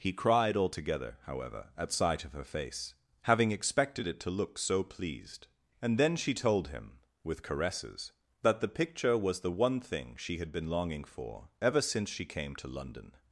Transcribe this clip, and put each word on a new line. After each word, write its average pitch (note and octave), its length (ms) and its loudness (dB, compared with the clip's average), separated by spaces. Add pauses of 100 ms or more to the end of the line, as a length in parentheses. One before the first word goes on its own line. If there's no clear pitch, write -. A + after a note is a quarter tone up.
He F#2+ 120 0
cried A2+ 440 4
altogether, D2+ 680 0
however, B1 520 -6
at - 140 -4
sight E2 340 2
of - 80 -12
her C#2+ 100 -8
face, - 520 -6 (360)
having A2 200 6
expected - 560 0
it E2 140 -4
to F2 80 -2
look F#2+ 280 -2
so F#2+ 240 2
pleased, D2+ 680 -8 (340)
and A#2 180 2
then D#3+ 160 6
she D3 180 0
told G2+ 360 2
him, A1 300 -12 (220)
with D#2+ 220 -4
caresses, C#2+ 720 -4 (280)
that A2 200 6
the G#2 80 0
picture C3+ 480 2
was F#2+ 240 2
the F2+ 100 0
one B2 300 2
thing B1 360 -6
she E2+ 220 -6
had E2 140 -6
been D#2+ 180 -4
longing E2 320 -2
for A1 460 -10 (120)
ever C3+ 220 4
since G#2 280 -2
she - 140 -6
came D2 300 -6
to - 140 -10
London. A#1+ 480 -12 (160)